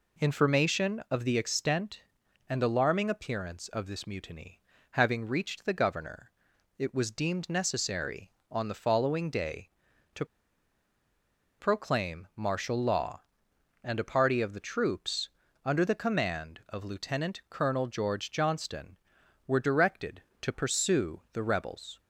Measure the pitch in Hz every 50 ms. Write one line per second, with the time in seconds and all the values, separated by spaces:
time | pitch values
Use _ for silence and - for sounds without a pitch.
0 | _ _ _ - 156 147 139 - 147 139 143 139 151 165 - - 190 196 214 220
1 | - _ 131 120 120 127 120 117 113 - - - - 151 151 170 208 208 - -
2 | _ _ _ _ _ _ _ _ _ - 135 131 123 117 117 123 131 147 170 196
3 | 208 214 214 - - - 120 101 92 85 85 87 - - - 113 98 95 101 -
4 | - 107 98 95 - - 85 82 - 92 - _ _ _ _ _ _ _ - -
5 | 123 117 120 117 113 107 127 165 196 - - - - - 190 - 123 98 - 85
6 | 80 - - - - _ _ _ _ _ _ _ _ _ _ - 135 131 - 131
7 | 120 107 107 - 151 165 180 180 170 - 170 180 190 - - - - - 98 90
8 | 76 67 62 - - _ _ _ _ _ - 113 113 107 98 - - 120 110 113
9 | 127 139 151 165 170 165 - 110 85 78 76 - - _ _ _ _ _ _ _
10 | _ _ _ - 143 _ _ _ _ _ _ _ _ _ _ _ _ _ _ _
11 | _ _ _ _ _ _ _ _ _ _ _ _ - 202 214 311 - - 139 117
12 | 98 87 82 82 92 - _ - 107 101 95 92 - - 120 120 123 123 104 80
13 | 60 - - - _ _ _ _ _ _ _ _ _ _ _ _ - 120 117 113
14 | 107 - - 135 131 131 127 120 113 101 101 101 - - - 233 240 156 98 -
15 | _ - - - - - _ _ _ _ _ _ _ 135 143 151 175 - 220 -
16 | - 226 220 160 113 92 85 78 78 80 80 - - - - 101 101 98 101 95
17 | - - 135 139 156 180 196 - _ _ - - 147 135 131 131 131 123 - -
18 | 107 104 101 101 - - - - 156 156 160 156 - - - 73 - - 95 _
19 | _ _ _ _ _ _ _ _ _ - 131 131 131 143 135 147 165 190 - -
20 | - 82 - - _ _ _ _ - - - - 143 131 - - - - 185 143
21 | 98 80 80 - _ _ _ 117 110 110 107 92 - - - - - - - _
22 | _